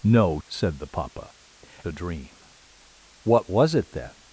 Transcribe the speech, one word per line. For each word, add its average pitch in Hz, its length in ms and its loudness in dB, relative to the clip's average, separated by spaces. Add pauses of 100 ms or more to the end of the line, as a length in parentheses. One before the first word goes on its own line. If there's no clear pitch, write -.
"No," 104 420 4
said 82 320 -4
the 67 80 -12
papa; - 460 -10 (540)
"a 85 60 -6
dream." 80 460 -10 (880)
"What 113 260 4
was 139 260 2
it, 123 180 -2
then?" 69 180 -10 (220)